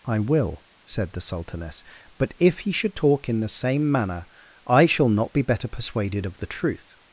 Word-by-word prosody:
"I 115 -3 -2
will," 140 +8 -1 0.2
said - - -4
the 90 - -8
sultaness, 85 -3 0 0.3
"but - - -2
if 175 -2 +3
he 205 - -3
should 205 +2 -2
talk 145 -1 +1
in 115 -2 -2
the 110 - -4
same 140 +6 +4
manner, 95 -10 -2 0.4
I 135 +7 +6
shall 150 -5 +3
not 110 +1 0
be 145 - +2
better 125 -1 -2
persuaded 105 -4 -1
of 95 -1 -9
the - - -9
truth. - - -5
120 Hz, 195 wpm, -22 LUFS, 100-145 Hz, 0.4 s, I